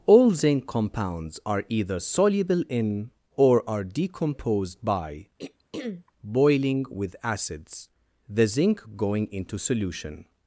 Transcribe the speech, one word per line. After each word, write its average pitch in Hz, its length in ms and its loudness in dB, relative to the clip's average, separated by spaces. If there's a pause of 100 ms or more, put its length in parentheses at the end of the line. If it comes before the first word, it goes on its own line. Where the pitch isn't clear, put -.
All 226 240 10
zinc 147 340 2
compounds 92 800 -4
are 101 220 -2
either 98 320 -2
soluble 185 720 0
in, 110 420 -2 (240)
or 127 340 6
are 104 140 -4
decomposed 113 960 -4
by, 82 460 -4 (960)
boiling 135 680 2
with 95 320 -8
acids, 92 680 -8 (400)
the 110 160 4
zinc 127 500 0
going 104 360 -2
into 98 260 -8
solution. 90 720 -6 (180)